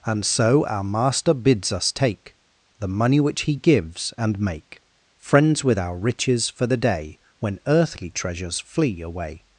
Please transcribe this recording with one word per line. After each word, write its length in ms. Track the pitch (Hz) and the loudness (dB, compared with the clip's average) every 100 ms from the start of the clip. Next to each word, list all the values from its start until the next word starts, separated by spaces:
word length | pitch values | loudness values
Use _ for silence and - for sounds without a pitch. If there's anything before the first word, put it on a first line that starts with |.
And 200 | - 107 | -2 -2
so 400 | 101 - 113 139 - | -2 2 4 4 2
our 160 | 104 | -4
Master 500 | 98 107 131 - - | -2 0 0 0 0
bids 380 | 139 110 110 - | 2 2 2 0
us 200 | 92 - | -4 -4
take 440 | - 135 90 - _ _ _ _ _ | 0 -2 -2 -14 _ _ _ _ _
The 80 | 95 | -4
money 320 | 98 120 143 | 0 2 4
which 220 | 143 - | 2 -2
He 140 | - | -4
gives, 600 | 139 170 131 80 82 - - | 2 4 4 2 -10 -10 -2
and 240 | 110 98 | -2 0
make 420 | 101 78 _ - _ _ _ _ | -2 -4 _ -20 _ _ _ _
Friends 480 | - 143 156 151 | 2 4 4 2
with 140 | 135 98 | 0 0
our 200 | 87 90 | -2 -4
riches 500 | 110 - - 120 - | -4 -2 -2 0 -2
for 180 | - 120 | -4 -2
the 100 | 123 | 0
day 420 | 120 85 78 - _ _ | 0 -2 -6 -16 _ _
When 220 | 107 95 - | -6 -4 0
earthly 440 | 156 160 - 87 | 2 2 -4 -10
treasures 480 | - 92 87 90 - | -6 -6 -6 -6 -8
flee 420 | - - 147 87 | -6 -2 0 -2
away. 420 | 82 87 80 78 _ | -8 -8 -8 -10 _